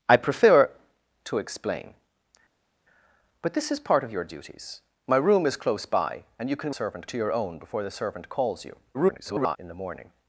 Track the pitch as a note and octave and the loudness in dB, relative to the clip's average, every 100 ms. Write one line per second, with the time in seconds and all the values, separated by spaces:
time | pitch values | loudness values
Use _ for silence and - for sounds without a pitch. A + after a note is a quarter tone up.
0 | - A#2+ - C#3 A3+ D#3 C3 - _ _ | 8 6 6 4 8 8 6 0 _ _
1 | _ _ - A#2 F#2 - G#2+ D#2 - - | _ _ -4 -4 -4 -8 -6 -6 -10 -20
2 | _ _ _ _ _ _ _ _ _ _ | _ _ _ _ _ _ _ _ _ _
3 | _ _ _ _ E3+ D4+ D4 C#4 - D3+ | _ _ _ _ -6 -4 -4 -6 0 0
4 | B2 G2+ D#2+ D#2 - - - - _ _ | 0 -6 -8 -12 -16 -16 -16 -18 _ _
5 | - C3 E3 G3+ D3+ B2 C3+ G#2 - G2 | 2 2 6 4 2 0 -4 -4 0 0
6 | G2 - - _ B2 C#3+ D3+ C3+ G#2+ F2+ | 0 -6 -16 _ -6 -4 -6 -6 -6 -8
7 | - - G#2+ A2+ G2 E2 - A2 G2 - | -10 -4 -2 -2 -4 -8 -8 -6 -6 -6
8 | G#2 F2+ - - B2 F2+ - - _ C3+ | -8 -8 -8 -4 -4 -4 -12 -18 _ 0
9 | F3+ - - G2+ A2+ - F2 E2+ F#2 D#2+ | 0 0 -8 -2 -2 -4 -10 -10 -10 -10
10 | B1+ _ | -16 _